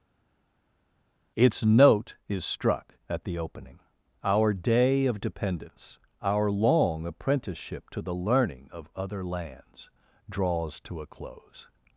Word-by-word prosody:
Its 115 -1 +4
note 110 0 +7
is 95 -4 -3
struck - - -1
at - - -5
the 85 - -5
opening: 80 -1 -10 0.4
Our 105 +2 +3
day 125 +8 +3
of 120 -5 0
dependence, 95 -3 -6 0.2
our 105 +1 +1
long 100 - +2
apprenticeship 95 - -4
to - - -6
the 90 - -5
learning 90 - 0
of - - -13
other 95 0 -6
lands, 85 -7 -9 0.4
draws 90 -5 -2
to 85 -3 -10
a 75 - -10
close. - - -16
100 Hz, 120 wpm, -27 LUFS, 85-110 Hz, 0.4 s, note